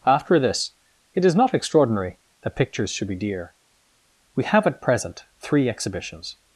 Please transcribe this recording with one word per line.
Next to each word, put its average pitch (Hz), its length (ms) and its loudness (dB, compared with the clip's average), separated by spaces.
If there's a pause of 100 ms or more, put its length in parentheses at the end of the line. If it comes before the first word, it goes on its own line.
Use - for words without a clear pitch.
After 147 340 4
this, 120 320 -2 (420)
it 185 100 0
is 180 120 4
not 254 180 4
extraordinary 110 640 2 (240)
that - 140 -8
pictures 117 340 -2
should - 180 -6
be 98 80 -6
dear. 92 380 -8 (800)
We 135 80 0
have 208 220 2
at 151 160 -2
present - 440 -2 (140)
three 139 300 0
exhibitions. 92 680 -10 (180)